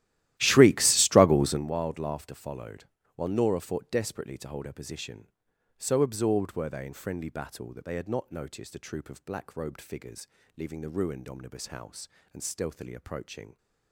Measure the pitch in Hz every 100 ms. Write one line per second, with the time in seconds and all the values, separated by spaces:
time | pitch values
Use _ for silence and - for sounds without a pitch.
0 | _ _ _ _ - - 120 - - -
1 | - 101 92 73 71 73 76 82 82 76
2 | 76 73 - 69 76 65 57 52 - _
3 | _ - 85 104 113 90 - 90 - 120
4 | 110 - - 67 69 71 69 - 69 69
5 | - 53 - _ _ _ _ _ - 131
6 | 139 104 113 104 95 - 78 69 69 69
7 | 101 87 82 76 69 - 60 60 - 87
8 | 90 120 - 85 71 - - - - 78
9 | - 69 - 95 - - 78 69 - 71
10 | 60 57 - _ _ - 78 80 78 85
11 | 87 67 64 65 64 65 - 64 57 -
12 | - _ _ 71 - - 85 - 62 60
13 | - 76 - - 52 - _ _ _